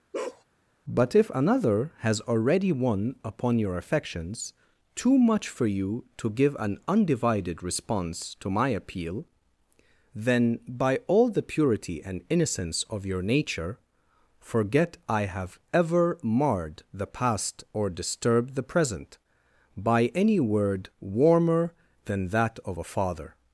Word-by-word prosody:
But - - +1
if 215 +1 +6
another 140 - +2
has 110 -1 +1
already 130 - +2
won 125 - -1
upon 115 +2 -1
your 95 -5 -1
affections 115 - -4 0.4
too 260 +2 +4
much 225 -3 +4
for 120 - -1
you 100 +3 -3
to 115 - -3
give 140 +6 +3
an 105 -3 -4
undivided 120 - +1
response 90 -2 -4
to - - -6
my - - +1
appeal, 85 -3 -6 0.9
then 120 +1 +2
by 130 +2 +1
all 225 +7 +6
the 220 - -1
purity 105 - -1
and 95 -2 -9
innocence 95 - +1
of 105 -3 -7
your 95 -1 -3
nature, 130 +10 -1 0.6
forget 120 +10 +1
I 110 -2 +1
have 95 -2 -7
ever 170 0 +3
marred 110 - 0
the - - -6
past - - -2
or 105 -2 -1
disturbed 120 +8 0
the 135 - -2
present 150 - -2 0.6
by 115 +4 +3
any 200 0 +4
word 100 -4 0
warmer 165 - +4 0.3
than 95 -3 -3
that 115 +3 0
of 95 -4 -8
a 85 - -8
father. 90 -7 -4
115 Hz, 130 wpm, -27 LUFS, 95-150 Hz, 0.9 s, if